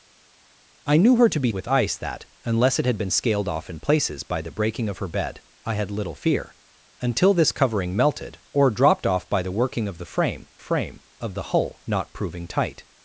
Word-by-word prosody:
I 150 +2 +5
knew 240 +7 +7
her 235 -2 +6
to 150 - -1
be 125 -3 +2
with 95 +3 -7
ice 130 -6 +2
that, - - -7 0.2
unless 120 +3 +3
it - - 0
had 125 -3 +2
been 100 -3 -4
scaled 100 0 +1
off 80 +2 -6
in 80 -3 -9
places 145 - +1
by - - -3
the 80 +1 -9
breaking 110 +1 -2
of 100 -3 -6
her 95 - -5
bed, - - -4 0.2
I 115 - -1
had 105 -1 -3
little 100 -5 -4
fear 70 - -1 0.5
(until 125 - +4
this 165 -5 +4
covering 100 -8 0
melted 150 +7 0 0.2
or 140 -2 +5
dropped 130 +6 +4
off 90 -1 0
by 95 - +1
the 90 0 -5
working 115 0 -1
of 95 - -8
the 90 - -10
frame - - -2
frame) - - -4 0.2
of - - -6
the - - -4
hull - - 0
not - - -2
proving 85 0 -7
tight. - - -3
110 Hz, 210 wpm, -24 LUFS, 90-135 Hz, 0.5 s, knew